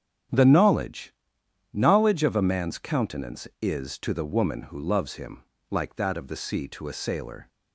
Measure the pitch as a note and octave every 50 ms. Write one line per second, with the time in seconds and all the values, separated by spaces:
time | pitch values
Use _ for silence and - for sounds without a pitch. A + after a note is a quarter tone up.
0 | _ _ _ _ _ _ - A#2 C3 C3 C#3 E3 G#3 G#3 D3 E2 B1 - - -
1 | - - _ _ _ _ _ _ _ _ _ _ _ _ - G2+ A2+ D3+ F#3+ G#3+
2 | A3 G#3+ G3+ D3 D3+ B2+ F#2 G#2+ F#2+ F#2 F#2 F#2 F2 E2+ - - - - D#3+ C3+
3 | B2+ - - C#2+ C2 A#1+ - - - - _ _ A2 G2+ D#2+ C#2+ C2+ C#2 - -
4 | - - F2+ E2 D#2 D2+ F2 A2+ G#2 D#2+ B1 A#1 G#1+ C2+ - D2 C#2+ E2+ G#2 G2
5 | D#2+ C#2 - - C#2 A1 G#1 - _ _ _ _ _ _ G2 F2 D2+ - _ -
6 | G#2 F#2+ F2+ E2 C#2 C2 D#2 - - - A2 F2 C#2 - - - D#2 D2 C#2+ -
7 | - A#2 F#2 D#2 B1 A#1 A1 G#1 - _ _ _ _ _